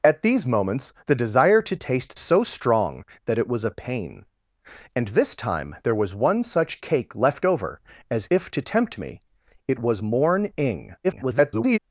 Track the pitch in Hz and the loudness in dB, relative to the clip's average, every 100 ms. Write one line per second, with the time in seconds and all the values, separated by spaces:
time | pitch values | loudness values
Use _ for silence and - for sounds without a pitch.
0 | 147 151 220 254 127 110 95 123 - - | 4 4 2 2 2 0 2 -2 -6 -14
1 | - 131 117 113 160 214 220 180 - 127 | 0 0 4 4 6 4 2 -6 -2 -2
2 | - - - 175 240 - 123 113 90 65 | -2 -12 0 2 2 -2 2 2 2 -6
3 | - - - 113 113 120 107 - - 123 | -16 -10 -2 -2 0 -2 -4 -6 -8 -6
4 | 82 50 - _ _ _ - - - 127 | -8 -12 -20 _ _ _ -20 -20 -6 -4
5 | 104 131 277 - 117 82 71 - 123 110 | 0 0 0 -4 -4 -4 -6 -4 -2 0
6 | 101 101 139 220 233 170 165 - - 147 | -2 0 0 0 0 -2 -2 -6 -2 -2
7 | - - 127 - 180 165 85 - - - | -2 0 0 2 -2 0 -4 -10 -20 -20
8 | _ 117 - 180 - - 135 220 240 - | _ -4 0 -2 -2 -8 -2 -2 -2 -6
9 | 71 - _ _ _ _ - 127 120 107 | -10 -12 _ _ _ _ -4 0 0 0
10 | 107 120 156 185 208 - 139 85 53 - | 0 2 2 2 -2 -2 -2 -2 -10 -4
11 | 185 - 131 117 143 220 247 233 _ | -4 -2 -2 2 2 2 2 0 _